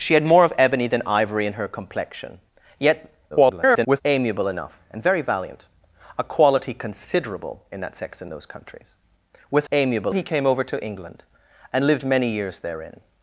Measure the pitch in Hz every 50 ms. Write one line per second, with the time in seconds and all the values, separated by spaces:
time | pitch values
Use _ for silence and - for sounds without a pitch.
0 | - - 160 151 151 156 165 180 175 160 - - 131 123 135 127 120 117 120 117
1 | - - 104 104 110 101 107 107 104 104 101 107 104 98 - - 98 - - 104
2 | 90 - - - - - - - _ _ _ _ _ _ _ _ 139 147 156 -
3 | - - _ _ _ _ - - 139 127 - 85 - 262 247 - 117 120 139 135
4 | _ 147 143 135 127 117 101 104 95 98 92 90 73 - - _ _ _ - 110
5 | 110 175 190 175 135 - 107 95 92 78 - - - _ _ _ _ _ _ _
6 | - - - - - - - - 156 139 139 127 - - 117 - - 110 101 -
7 | - - - 180 147 117 98 87 85 71 - - _ _ - 95 92 - - -
8 | 95 - - - 90 87 78 73 - _ - 73 - - - - - - _ _
9 | _ _ _ _ _ _ _ _ _ _ 139 147 147 - - 143 139 131 120 110
10 | 101 101 196 196 170 - 170 147 135 135 131 131 127 - - 139 - 110 104 95
11 | 85 - - - _ _ _ _ _ _ _ _ - - - 131 139 143 151 127
12 | 131 135 131 131 127 117 107 104 101 95 90 - - 85 82 80 80 80 - -
13 | _ _ _ _